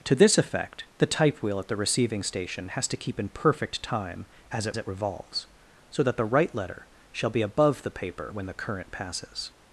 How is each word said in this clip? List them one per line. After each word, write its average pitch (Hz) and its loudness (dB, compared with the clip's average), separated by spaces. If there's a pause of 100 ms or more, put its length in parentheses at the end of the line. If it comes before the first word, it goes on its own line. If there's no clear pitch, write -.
To 139 6
this 208 8
effect - -2 (120)
the - 6
type - 2
wheel 101 -2
at 92 -8
the 120 -2
receiving 104 0
station 92 -6
has - -4
to - -4
keep - -6
in 101 -4
perfect - 2
time 95 -6 (260)
as 110 -4
it 107 -4
it 113 -6
revolves, 98 -6 (420)
so - 0
that 123 2
the 117 0
right 135 2
letter - -8 (240)
shall - -2
be 113 2
above 139 4
the 101 -4
paper 87 -8
when 95 -6
the 92 -8
current 95 -8
passes. - -10 (220)